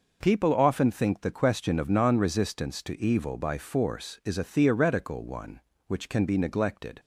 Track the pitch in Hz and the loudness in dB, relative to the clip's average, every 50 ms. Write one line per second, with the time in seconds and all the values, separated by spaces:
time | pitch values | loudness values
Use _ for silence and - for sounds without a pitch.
0 | _ _ _ _ - 180 220 214 - 165 143 120 135 147 131 - 139 120 - - | _ _ _ _ 2 2 2 4 2 2 4 4 4 4 4 4 2 0 2 2
1 | 120 104 98 - - 90 - - - 127 113 - - - 85 80 73 73 101 107 | 0 0 0 0 -4 -6 -2 2 2 2 2 0 -2 -2 0 0 0 2 2 2
2 | 117 123 120 113 104 87 80 110 101 - - - 85 71 - - - - - - | 4 4 4 4 2 2 2 0 -2 -2 -2 -6 -8 -6 -8 -10 -8 -10 -6 -2
3 | 107 110 120 104 73 71 64 62 - 78 76 71 - - - 135 117 78 58 57 | 0 0 0 0 0 -4 -6 -4 -4 -4 -4 -6 -8 -4 -2 -2 0 -2 -4 -6
4 | - - - - _ 107 85 92 87 - - 143 147 139 117 107 151 170 131 92 | -12 -16 -16 -10 _ -6 -4 -4 -6 -2 0 2 4 4 4 4 2 0 0 -2
5 | - - 76 62 57 57 65 58 53 52 53 57 _ _ _ _ _ _ 95 90 | -4 -6 -8 -8 -8 -10 -10 -10 -12 -14 -16 -18 _ _ _ _ _ _ -6 -6
6 | - - - 110 98 87 98 95 87 80 - 104 107 101 - _ - 58 60 - | -6 -4 0 0 2 2 2 0 0 0 0 0 -2 -2 -2 _ -14 -14 -14 -14
7 | _ | _